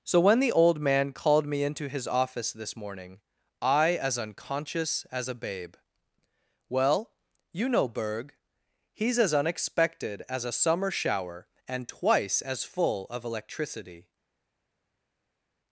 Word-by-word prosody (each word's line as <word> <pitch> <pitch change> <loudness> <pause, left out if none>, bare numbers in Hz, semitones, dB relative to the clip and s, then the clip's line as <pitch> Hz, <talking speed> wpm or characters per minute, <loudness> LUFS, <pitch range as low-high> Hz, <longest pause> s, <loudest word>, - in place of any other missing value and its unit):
So 175 - +4
when 205 +7 +7
the 265 -2 +4
Old 165 -1 +6
Man 140 -1 +2
called 150 +1 +3
me 145 -1 -1
into 145 0 -3
his 135 -2 -5
office 125 -2 0
this 110 0 -8
morning 95 -3 -11 0.4
I 155 +7 +4
as 135 -2 0
unconscious 140 - -3
as 125 -1 -3
a 125 - -4
babe. 95 -7 -8 1.0
Well, 135 - +2 0.4
you 220 +9 -1
know 240 - +3
Berg. 115 +5 -5 0.6
He's 235 +3 0
as 200 -10 +4
unexpected 165 -5 0
as 130 -1 -3
a 120 - -4
summer 170 +9 +3
shower 90 - -3 0.2
and 125 -1 -5
twice 100 -1 +2
as 130 -1 -3
full 135 - -1
of 120 0 -7
electricity. 110 - -7
135 Hz, 135 wpm, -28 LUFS, 110-160 Hz, 1.0 s, when